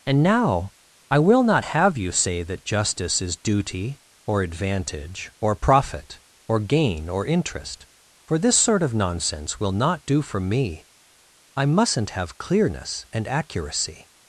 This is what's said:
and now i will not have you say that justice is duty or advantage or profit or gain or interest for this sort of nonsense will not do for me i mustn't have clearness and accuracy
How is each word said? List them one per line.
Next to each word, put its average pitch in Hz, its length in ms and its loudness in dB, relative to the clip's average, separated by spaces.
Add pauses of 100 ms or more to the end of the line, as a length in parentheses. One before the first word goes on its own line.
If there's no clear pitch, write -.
and 139 180 4
now 160 500 2 (360)
i 143 100 4
will 220 240 6
not 196 200 2
have 170 340 2
you 90 140 -2
say 87 320 -2
that 85 200 -6
justice 101 580 -2
is 90 140 -4
duty 104 640 -2 (260)
or 104 160 0
advantage 90 920 -4 (100)
or 107 140 2
profit - 640 2 (280)
or 113 120 2
gain 98 500 0
or 98 160 -2
interest - 600 -4 (400)
for 160 120 0
this 233 180 4
sort 202 280 4
of 127 100 0
nonsense 87 680 -2
will 98 120 0
not 143 340 0
do 143 160 2
for 104 180 -6
me 95 460 -2 (680)
i 139 100 0
mustn't 147 460 0
have 90 260 -6
clearness 160 760 -2
and 110 160 -4
accuracy - 840 -6 (180)